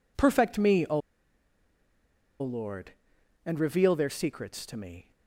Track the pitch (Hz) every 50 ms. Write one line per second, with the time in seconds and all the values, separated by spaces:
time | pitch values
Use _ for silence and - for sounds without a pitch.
0 | _ _ _ - - 285 - - 233 - - 220 202 208 202 180 151 - 151 151
1 | - _ _ _ _ _ _ _ _ _ _ _ _ _ _ _ _ _ _ _
2 | _ _ _ _ _ _ _ _ 135 131 120 117 110 104 101 92 87 - - _
3 | _ _ _ _ _ _ _ _ _ 170 165 147 160 147 147 185 185 185 180 147
4 | 147 139 - - - 151 - - 120 98 - - - - - 110 101 90 85 85
5 | - _ _ _ _